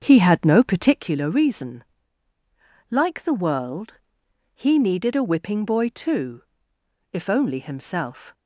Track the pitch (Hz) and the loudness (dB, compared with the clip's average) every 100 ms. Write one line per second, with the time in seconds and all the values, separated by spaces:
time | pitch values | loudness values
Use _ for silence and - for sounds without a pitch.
0 | - 262 180 165 160 165 262 180 - - | 8 6 8 4 6 4 4 2 2 0
1 | - 147 147 233 302 - 127 120 _ _ | -4 -4 -2 0 0 -2 -12 -14 _ _
2 | _ _ _ _ _ _ _ _ _ 240 | _ _ _ _ _ _ _ _ _ -2
3 | 349 - - 247 170 139 127 147 220 _ | -2 -4 -4 -2 0 -2 -4 -10 -12 _
4 | _ _ _ _ _ _ 269 302 214 180 | _ _ _ _ _ _ 0 2 2 0
5 | 233 277 226 165 - 208 208 226 233 - | -2 -2 -2 -4 -4 -6 -2 -2 -2 -4
6 | - 285 131 117 _ _ _ _ _ _ | -4 -4 -4 -10 _ _ _ _ _ _
7 | _ 175 - 226 240 131 143 135 - 180 | _ -10 -2 -2 -2 -4 -8 -12 -8 -8
8 | 127 - - _ | -8 -12 -20 _